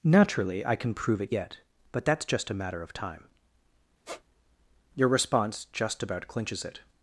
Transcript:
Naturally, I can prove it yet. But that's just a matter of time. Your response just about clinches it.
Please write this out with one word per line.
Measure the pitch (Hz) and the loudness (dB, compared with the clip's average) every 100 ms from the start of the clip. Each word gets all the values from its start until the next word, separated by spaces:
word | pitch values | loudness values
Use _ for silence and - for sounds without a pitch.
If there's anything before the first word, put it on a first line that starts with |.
Naturally, | 160 185 196 - 107 92 | 8 8 6 4 -2 -2
I | 123 | -2
can | 117 120 | 0 -2
prove | 107 - 104 | -2 0 0
it | 98 | 0
yet. | 107 90 - _ _ _ | -4 -4 -14 _ _ _
But | 120 | -2
that's | 151 156 | 0 0
just | - 127 - | 0 -2 -2
a | |
matter | 98 95 87 | -6 -6 -8
of | 82 | -10
time. | - 98 80 - _ _ _ _ _ _ _ - - _ _ _ _ _ _ _ | -10 -10 -10 -20 _ _ _ _ _ _ _ -16 -16 _ _ _ _ _ _ _
Your | - 131 | 2 4
response | 127 - 123 107 - - | 4 4 2 2 -6 -12
just | - 110 - | -4 -4 -4
about | 101 90 - | -6 -6 -6
clinches | 120 107 98 | -6 -6 -6
it. | - - _ _ | -10 -14 _ _